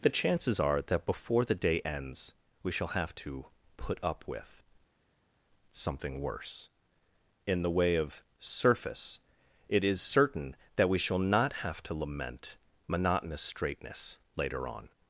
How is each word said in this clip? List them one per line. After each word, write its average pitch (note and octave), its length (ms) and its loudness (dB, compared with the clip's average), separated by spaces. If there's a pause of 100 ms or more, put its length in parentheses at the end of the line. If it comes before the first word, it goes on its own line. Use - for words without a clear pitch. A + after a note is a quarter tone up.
The - 80 6
chances E3 500 2
are D2 220 2
that E2+ 240 0
before - 400 0
the A2 100 0
day E2 300 2
ends C2+ 480 -6 (300)
we F2+ 80 -2
shall F2 180 -2
have E2+ 260 -2
to C2+ 300 -8 (320)
"put - 260 -4
up E2 240 -2
with" - 360 -10 (1080)
something C#2 500 -2
worse - 480 -8 (760)
in F2+ 160 2
the F2 80 2
way F2 260 4
of D2+ 280 -2 (160)
surface, - 800 0 (480)
it G2+ 160 4
is G2 180 2
certain E2 540 2 (200)
that F#2+ 140 6
we F#2 80 4
shall F#2 200 0
not G2+ 360 4
have - 300 -6
to - 100 -6
lament C#2+ 640 -6 (300)
monotonous F2 540 0
straightness - 760 -6 (180)
later C2 320 -4
on. G#1+ 220 -10 (200)